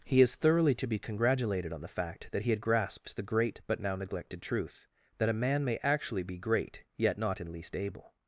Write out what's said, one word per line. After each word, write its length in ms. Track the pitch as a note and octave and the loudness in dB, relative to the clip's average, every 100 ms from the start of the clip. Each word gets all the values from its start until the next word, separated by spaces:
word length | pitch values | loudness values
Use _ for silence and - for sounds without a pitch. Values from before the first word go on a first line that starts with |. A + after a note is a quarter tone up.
He 180 | - C3 | 4 6
is 140 | B2 | 6
thoroughly 400 | - D#3 E3 D#3+ | 6 4 6 4
to 120 | B2 B2 | 2 -2
be 120 | A2+ | -2
congratulated 720 | - G#2+ A#2 C3 A2+ F#2+ E2+ | -4 0 2 2 0 0 -2
on 100 | D#2+ | -6
the 60 | E2 | -6
fact 440 | - E2+ - - | -6 -6 -8 -6
that 120 | G#2 | -2
he 60 | A2+ | 0
had 120 | G#2+ | 0
grasped 540 | A2+ A2+ G2 - - | 2 0 0 -6 -8
the 60 | - | -8
great 380 | G2 A2 A#2 - - | 0 0 0 -4 -4
but 120 | G#2 | -2
now 160 | G2 | 0
neglected 460 | F#2+ F#2+ F#2+ - F2 | -2 -4 -6 -6 -12
truth, 460 | - A#2 D#2+ - - _ _ _ | -2 -2 -2 -8 -20 _ _ _
that 120 | A2 | 0
a 40 | |
man 300 | A2 B2+ C#3+ | 0 0 0
may 140 | C#3 A#2 | 0 0
actually 400 | C#3 D3+ - G#2 | 0 0 0 -4
be 140 | F2+ F2+ | -2 -6
great, 460 | G2+ A2 - - - - | 0 0 0 -10 -18 0
yet 220 | A2 G2 | 2 2
not 240 | G2+ F#2 | -2 -2
in 120 | E2+ | -6
least 220 | E2 - | -8 -6
able. 380 | E2+ G2+ G2+ - _ | -4 -4 -6 -18 _